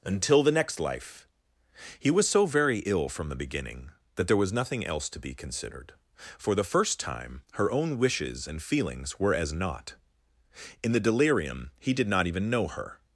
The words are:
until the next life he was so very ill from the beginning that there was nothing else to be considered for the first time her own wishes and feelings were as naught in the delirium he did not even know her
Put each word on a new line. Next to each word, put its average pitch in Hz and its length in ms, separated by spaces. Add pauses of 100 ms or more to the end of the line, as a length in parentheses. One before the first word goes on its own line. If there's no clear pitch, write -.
until 101 380
the 147 100
next 156 280
life 67 480 (720)
he 135 100
was 196 180
so 208 180
very 143 340
ill 85 300
from 78 200
the 69 60
beginning 65 560 (240)
that 104 120
there 107 100
was 98 160
nothing 120 320
else 76 240
to - 100
be 67 160
considered - 580 (440)
for 104 180
the 101 80
first - 360
time 62 440 (100)
her 101 160
own 147 280
wishes 71 500
and 80 160
feelings 69 560
were 98 160
as 78 180
naught 80 420 (880)
in 117 80
the 117 80
delirium 101 800
he 131 140
did 127 140
not 92 200
even 92 220
know 117 180
her - 340 (140)